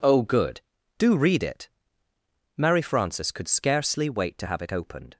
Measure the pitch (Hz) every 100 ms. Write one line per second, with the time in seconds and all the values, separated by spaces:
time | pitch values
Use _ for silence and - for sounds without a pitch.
0 | 139 135 113 123 73 - _ _ _ _
1 | 233 175 156 165 82 - - _ _ _
2 | _ _ _ _ _ - 156 175 - 127
3 | 92 - - - 87 - 139 147 - -
4 | 151 107 90 - 87 82 85 92 82 67
5 | 64